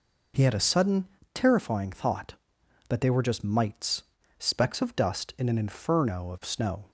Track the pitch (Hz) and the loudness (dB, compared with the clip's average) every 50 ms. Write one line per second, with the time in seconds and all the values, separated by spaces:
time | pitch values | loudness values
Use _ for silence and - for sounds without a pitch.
0 | _ _ _ _ _ _ - 135 135 131 110 98 - - - 180 190 202 196 190 | _ _ _ _ _ _ 2 4 4 4 4 2 0 2 2 2 2 4 2 0
1 | 185 - _ _ - _ _ - - 254 254 233 - - 113 101 98 98 98 - | 0 -4 _ _ -20 _ _ 2 4 4 4 4 2 -2 -2 -2 -2 -4 -6 -2
2 | - 127 98 98 - - - _ _ _ _ _ _ _ _ _ _ _ 127 113 | -2 0 0 -2 -6 -16 -18 _ _ _ _ _ _ _ _ _ _ _ -2 2
3 | - 127 123 127 120 123 113 - - 101 104 117 117 104 - _ - - - - | 2 2 2 2 2 0 -2 -2 -2 0 0 0 0 0 -4 _ -4 -4 -4 -4
4 | - _ _ _ _ _ _ _ - - - - 117 - - - 262 240 - - | -6 _ _ _ _ _ _ _ -4 -4 0 0 0 0 0 -4 -6 -4 0 0
5 | 113 90 85 - - - - - 127 120 117 113 107 101 - - - - 165 165 | 0 0 0 -4 -10 -10 -6 -4 -2 0 0 0 -2 -4 -6 -8 -2 0 2 2
6 | 147 113 90 90 90 90 90 92 - - - - 117 101 85 107 101 - | 2 0 -2 -4 -6 -8 -10 -10 -8 -8 -4 -2 -2 -4 -4 -6 -10 -18